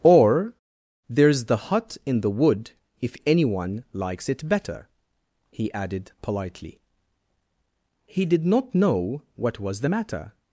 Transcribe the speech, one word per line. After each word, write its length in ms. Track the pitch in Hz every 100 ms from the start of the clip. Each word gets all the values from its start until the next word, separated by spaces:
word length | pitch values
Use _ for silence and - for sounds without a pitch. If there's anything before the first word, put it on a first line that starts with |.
"Or 520 | 160 175 107 143 214 _ _ _ _ _ -
there's 380 | 120 147 139
the 240 | 113 113 -
hut 280 | 214 226 - -
in 140 | 120
the 100 | 104
wood 400 | 101 151 110 113 _ _ _
if 140 | 120 - 147
anyone 560 | 170 135 95 90 104 -
likes 360 | 98 95 92 -
it 200 | 131 156
better," 400 | 196 - 82 - _ _ _ _ _ _
he 200 | - 107
added 380 | 104 95 95 95 _
politely. 580 | - 101 92 - 85 - _ _ _ _ _ _ _ _ _ _ _ _
He 200 | _ 185
did 180 | 180 170
not 300 | 170 233 262
know 480 | 180 196 101 90 143 _
what 240 | - 113 107
was 220 | 98 98
the 80 | 139
matter. 480 | 214 214 87 110 _ _